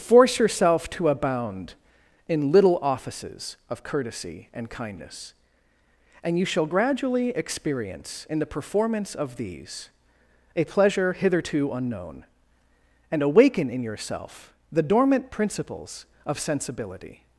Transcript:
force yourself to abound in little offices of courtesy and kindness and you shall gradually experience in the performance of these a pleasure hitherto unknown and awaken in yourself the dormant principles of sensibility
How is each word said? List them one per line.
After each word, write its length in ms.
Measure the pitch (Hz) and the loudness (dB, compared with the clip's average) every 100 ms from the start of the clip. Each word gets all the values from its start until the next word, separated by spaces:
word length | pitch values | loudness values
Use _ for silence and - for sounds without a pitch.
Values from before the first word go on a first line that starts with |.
force 380 | - 240 247 - | 10 8 8 4
yourself 500 | 214 - 175 165 - | 0 4 4 4 0
to 200 | - 165 | 0 0
abound 640 | 139 139 127 117 95 85 - _ _ _ _ - | 2 -2 -2 -6 -8 -12 -16 _ _ _ _ -4
in 240 | 160 139 | -2 6
little 280 | 185 196 180 | 6 6 4
offices 720 | 139 127 - - 92 - - - _ | 0 -4 -6 -12 -14 -12 -16 -16 _
of 140 | 120 | -10
courtesy 680 | - 147 117 - 90 85 107 | -4 -4 -4 -10 -12 -14 -14
and 160 | 120 113 | -12 -12
kindness 680 | - 113 92 69 - - _ _ _ _ _ _ _ _ - | -10 -10 -12 -16 -16 -18 _ _ _ _ _ _ _ _ -8
and 160 | 175 170 | -2 0
you 60 | |
shall 200 | 185 180 | 0 0
gradually 640 | 156 180 240 262 269 247 247 | 0 0 0 0 0 0 -2
experience 960 | 156 - - 160 135 101 85 - - - | -4 -6 -6 -4 -4 -6 -10 -14 -16 -6
in 100 | 156 | -4
the 60 | 147 | -4
performance 680 | 151 - 202 226 220 196 | -6 -2 0 0 -2 -6
of 220 | - 143 123 | -8 -8 -6
these 540 | 104 78 - - - _ _ _ _ _ _ - | -10 -10 -14 -16 -18 _ _ _ _ _ _ -4
a 80 | |
pleasure 480 | 151 - 202 196 185 | 0 4 2 2 -2
hitherto 600 | 180 190 170 - 156 143 | 0 2 2 0 -2 -2
unknown 500 | 123 127 104 85 67 - _ _ _ _ _ _ _ _ | -2 -6 -6 -10 -14 -20 _ _ _ _ _ _ _ _
and 100 | 160 | 0
awaken 480 | 143 160 269 - 135 | 4 6 6 4 -2
in 140 | 127 | -4
yourself 720 | 117 104 - 85 - - - _ _ | -6 -8 -8 -8 -10 -18 -20 _ _
the 100 | 151 | -2
dormant 480 | 151 214 269 269 262 | 2 4 4 2 0
principles 760 | - 208 - - 87 76 - - _ - | -4 -2 -2 -8 -10 -12 -16 -20 _ -8
of 140 | 143 | -6
sensibility 840 | - 180 - 120 104 92 - - _ | -2 -4 -4 -8 -10 -10 -16 -20 _